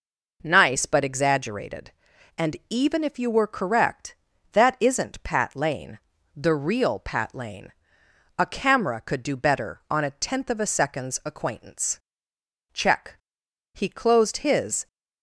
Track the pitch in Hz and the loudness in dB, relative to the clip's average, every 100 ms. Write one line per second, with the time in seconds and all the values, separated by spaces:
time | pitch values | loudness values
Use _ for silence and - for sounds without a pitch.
0 | _ _ _ _ 156 185 165 131 - 147 | _ _ _ _ 4 6 6 2 2 2
1 | 139 131 139 139 123 104 107 - - _ | 0 0 2 2 0 -10 -10 -14 -16 _
2 | _ _ - - 160 - _ 233 285 330 | _ _ -14 -4 -2 -4 _ 0 0 0
3 | 302 - 240 220 214 - 185 226 160 - | -2 -2 0 2 0 -2 0 2 2 0
4 | - - _ _ _ 202 247 247 240 262 | -20 -20 _ _ _ 4 4 4 0 2
5 | 131 - - 151 120 135 156 127 71 107 | -6 -10 -4 -2 -2 -2 -2 -2 -10 -18
6 | _ _ _ - 156 156 143 240 190 101 | _ _ _ -2 0 0 0 0 0 -2
7 | - 127 110 131 117 101 - _ _ _ | -4 -4 -4 -8 -10 -12 -18 _ _ _
8 | _ _ _ - 180 - 269 269 165 113 | _ _ _ -2 -2 0 0 2 0 -4
9 | - 143 131 135 147 131 104 - _ 151 | -6 -6 -4 0 2 2 -2 -12 _ -2
10 | 143 _ - 262 262 220 208 - 139 139 | -2 _ -6 -4 -4 -4 -2 0 0 -2
11 | 127 - 151 - 151 101 92 - - - | -8 -8 -10 -6 -8 -8 -16 -8 -6 -6
12 | _ _ _ _ _ _ _ - 196 - | _ _ _ _ _ _ _ -2 0 0
13 | - - _ _ _ _ _ - 196 - | -2 -20 _ _ _ _ _ -8 -8 -2
14 | 233 233 214 - 302 196 113 - - _ | 4 4 4 -2 0 0 -2 -8 -8 _
15 | _ _ | _ _